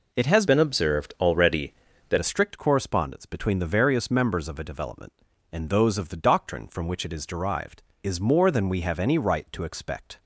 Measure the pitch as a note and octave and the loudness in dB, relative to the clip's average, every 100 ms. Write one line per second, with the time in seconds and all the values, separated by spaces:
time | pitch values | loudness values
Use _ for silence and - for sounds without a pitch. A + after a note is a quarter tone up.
0 | _ - B2 G#3 F#3+ C3+ D#3 - D#2 D2 | _ -2 2 4 4 4 4 2 0 0
1 | - - F2 E2 F2 D#2 C#2 _ _ _ | -4 0 2 6 4 4 -6 _ _ _
2 | _ - E3+ - G3+ - D3+ C#3 - G2 | _ 0 0 -2 -2 0 2 2 2 -2
3 | C#2+ - - F2+ A2 F#2+ E2+ G#2 C3+ B2+ | -2 -8 -12 -4 -2 0 0 2 2 0
4 | - B2+ B2 F2+ D2+ D2 D#2 C#2+ C2+ - | 0 0 0 -2 -4 -8 -10 -8 -8 -10
5 | - _ _ _ _ E2 D#2 G2+ A2+ G2+ | -18 _ _ _ _ -8 0 4 4 2
6 | E2 E2+ A#2+ F3 - A#1+ A1+ - E2+ F2+ | -6 0 2 2 -2 -12 -10 -6 -6 -6
7 | D#2+ D#2+ - E2+ F#2+ D#2 - - _ _ | -6 -8 -8 -6 -4 -4 -8 -18 _ _
8 | G2 F2 G#2+ D#3 F#3 C3+ F#2+ F#2 F2 D#2+ | -6 -2 2 4 4 2 0 0 -2 -2
9 | G2+ D#3+ G#2 D#2+ - - E2 - - B1 | 0 0 0 -2 -4 -8 -8 -8 -10 -10
10 | _ - | _ -20